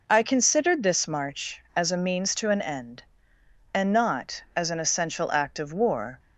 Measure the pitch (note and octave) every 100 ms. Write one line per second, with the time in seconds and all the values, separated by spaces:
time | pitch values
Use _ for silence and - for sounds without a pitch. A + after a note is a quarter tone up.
0 | - G#3+ A3+ C4 - D4+ E4+ E4+ G3 E3+
1 | - D3+ C#3 C#3+ - - _ - F3 F3+
2 | F3+ F3+ F#3+ - G#3+ G3+ F3 C#3 A#2+ B2
3 | - _ _ _ _ - _ G3 G3 G#3+
4 | A3+ C3 - - - - E3 E3 D#3 -
5 | E3 - E3+ D3+ C#3+ - D3 E3+ A#3 C3
6 | G#2+ C3 _